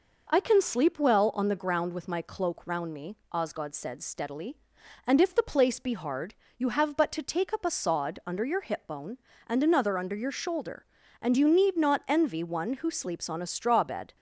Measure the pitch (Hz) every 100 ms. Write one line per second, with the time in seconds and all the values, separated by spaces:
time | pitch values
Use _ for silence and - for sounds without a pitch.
0 | _ _ - 349 - 403 - 240 320 -
1 | 285 208 214 - 202 196 185 175 175 175
2 | 180 170 - - 180 175 - 175 170 151
3 | 156 214 _ 170 160 165 147 - 139 123
4 | - - 143 143 196 - _ _ - -
5 | - 277 370 - - 285 262 - 254 208
6 | 156 131 185 - _ _ 247 233 302 294
7 | 294 - 269 339 381 427 349 - 185 160
8 | 143 190 - 180 254 370 - - - 147
9 | 151 254 _ _ - 240 302 339 208 190
10 | 185 208 254 - - 330 190 - _ _
11 | _ _ 240 254 294 349 392 359 294 285
12 | - 311 302 160 170 165 180 262 330 -
13 | 185 170 - 165 175 - 233 226 - 95
14 | - _